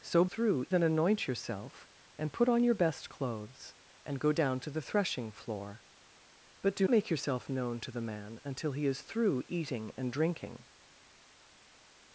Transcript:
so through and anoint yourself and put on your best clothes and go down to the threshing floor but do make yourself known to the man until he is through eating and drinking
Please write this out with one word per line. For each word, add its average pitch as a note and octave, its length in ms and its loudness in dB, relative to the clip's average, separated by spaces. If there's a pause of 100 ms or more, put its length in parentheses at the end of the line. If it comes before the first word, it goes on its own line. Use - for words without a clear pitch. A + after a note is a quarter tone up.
so F3 240 4
through F#3 480 2
and F3 100 4
anoint E3 440 4
yourself A#2 600 -6 (280)
and D3+ 160 -4
put A#3+ 160 2
on A#3+ 140 4
your A#3+ 120 4
best E3+ 340 0
clothes A#2 680 -6 (300)
and C#3 140 -6
go D3+ 140 2
down C3+ 260 2
to C#3+ 120 -6
the D3+ 100 -4
threshing C#3 500 -2
floor G2+ 540 -8 (760)
but G3 140 0
do F#3+ 140 4
make A3+ 220 4
yourself C#3 380 0
known B2 320 -2
to - 100 -8
the A#2+ 100 -4
man G#2+ 440 -6
until C#3+ 280 -4
he C#3+ 140 -2
is C3+ 160 0
through G3+ 460 0
eating C#3 480 -4
and B2+ 160 -2
drinking C#3+ 540 -2 (1500)